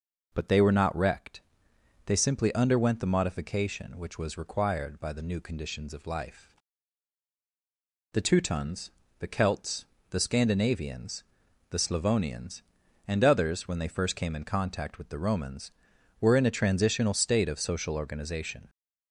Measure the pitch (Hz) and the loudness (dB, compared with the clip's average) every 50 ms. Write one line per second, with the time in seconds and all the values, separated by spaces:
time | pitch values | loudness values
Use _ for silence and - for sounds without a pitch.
0 | _ _ _ _ _ _ _ 85 85 - 98 98 101 101 101 101 98 87 - 82 | _ _ _ _ _ _ _ -4 2 4 6 6 8 8 6 4 4 2 2 2
1 | 92 98 - - _ - - - _ _ _ _ _ _ _ _ _ _ _ _ | 2 2 0 -2 _ -20 -20 -20 _ _ _ _ _ _ _ _ _ _ _ _
2 | _ - 104 101 - 139 139 - 113 107 - 113 123 127 127 123 117 120 117 113 | _ 0 0 2 2 0 2 2 0 2 2 2 4 4 4 4 4 2 2 2
3 | - 92 92 92 92 90 - - 82 - - 101 101 101 - - - - - 90 | 0 2 2 2 2 0 -2 -6 -8 -2 -2 -2 0 -2 -4 -8 -12 -12 -10 -10
4 | 87 82 - - 82 78 - - 78 - - 101 104 101 95 76 71 71 73 - | -10 -10 -6 -6 -6 -6 -6 -8 -10 -6 -2 0 0 0 0 -2 -4 -6 -8 -8
5 | - 78 76 78 80 82 90 82 - - 82 76 78 - - 76 76 73 76 73 | -8 -6 -6 -6 -4 -4 -4 -6 -6 -8 -8 -6 -6 -6 -8 -8 -8 -10 -10 -10
6 | - 82 82 80 67 - - - - _ _ _ _ _ _ _ _ _ _ _ | -8 -6 -6 -6 -6 -8 -12 -20 -20 _ _ _ _ _ _ _ _ _ _ _
7 | _ _ _ _ _ _ _ _ _ _ _ _ _ _ _ _ _ _ _ _ | _ _ _ _ _ _ _ _ _ _ _ _ _ _ _ _ _ _ _ _
8 | _ _ - 110 - - 180 180 175 - 85 73 71 73 90 - - - _ _ | _ _ -4 -2 2 4 4 4 4 2 -2 -2 -2 -6 -8 -10 -12 -16 _ _
9 | _ _ _ _ - - - - 113 98 98 - - - - - - _ _ _ | _ _ _ _ -12 -8 0 2 2 2 2 0 -6 -10 -10 -10 -10 _ _ _
10 | _ _ - 92 - - 120 120 123 113 101 95 107 123 127 - 78 69 64 62 | _ _ -4 -4 -2 0 2 2 4 4 4 2 2 2 0 -2 -4 -8 -8 -10
11 | 58 - - - _ _ _ _ _ _ _ _ _ _ - 85 - - 87 82 | -10 -12 -12 -14 _ _ _ _ _ _ _ _ _ _ -4 -4 -2 -2 -2 0
12 | 78 101 113 113 87 71 58 62 62 92 - - _ _ _ _ _ _ _ _ | 2 2 2 2 0 -2 -4 -8 -10 -12 -14 -16 _ _ _ _ _ _ _ _
13 | _ - 101 101 123 143 143 98 82 78 85 - - - 90 85 82 82 - - | _ -2 2 4 6 6 6 4 2 0 0 -4 -4 -6 -4 -4 -4 -4 -2 -2
14 | 92 90 - - 90 85 80 76 76 - - 98 95 90 - - 76 71 - - | -2 -2 -2 -4 -4 -4 -4 -6 -6 -4 -2 -2 -2 -4 -4 -6 -8 -8 -10 -12
15 | 73 - - 73 85 104 110 87 71 67 65 64 - - _ _ _ _ _ _ | -12 -10 -8 -4 -2 -2 0 -2 -4 -6 -10 -12 -16 -18 _ _ _ _ _ _
16 | _ _ _ _ 107 110 98 131 131 117 - - 110 98 95 90 104 110 - - | _ _ _ _ 4 6 6 6 4 2 2 2 2 2 4 4 4 2 4 2
17 | 117 104 98 - - - 117 113 95 76 73 - - - 87 80 - 87 78 76 | 0 2 2 0 0 2 2 2 2 2 -2 -4 -2 -2 -2 -2 -2 -4 -4 -4
18 | 76 67 76 76 73 80 85 80 80 - - - - - _ _ _ _ _ _ | -4 -4 -6 -8 -6 -4 -6 -6 -6 -8 -10 -12 -18 -20 _ _ _ _ _ _
19 | _ _ | _ _